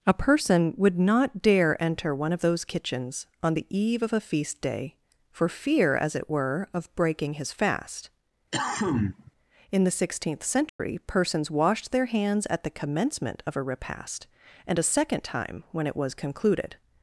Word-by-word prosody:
A 190 - +8
person 190 - +4
would 195 -2 +4
not 210 +2 +3
dare 180 -8 +6
enter 165 -2 0
one 155 +4 -1
of 175 - -3
those 170 -1 +2
kitchens 125 -6 -5 0.2
on 165 -1 +2
the 160 - -2
eve 220 +5 0
of 230 -1 -1
a 220 - +3
feast 155 -8 -3
day, - - -5 0.4
for 165 - +1
fear, 290 - +3
as 155 0 0
it - - -5
were, 145 +5 -1
of 175 -2 -6
breaking 160 -4 0
his 145 -3 -5
fast. - - -2 1.6
"In 190 -1 +4
the 180 - +2
sixteenth 165 -4 -3
century 290 +5 -1
persons 175 -5 +1
washed 160 +8 +2
their 255 0 +2
hands 210 -2 +1
at 170 0 -2
the 155 -1 -7
commencement 160 - -2
of 155 - -5
a 135 - -1
repast, 130 -1 -7 0.4
and 180 - 0
a 165 - +3
second 295 - +2
time - - -6
when 160 -4 -2
it - - -5
was 140 -3 -2
concluded. 170 +7 -1
170 Hz, 170 wpm, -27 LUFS, 155-205 Hz, 1.6 s, A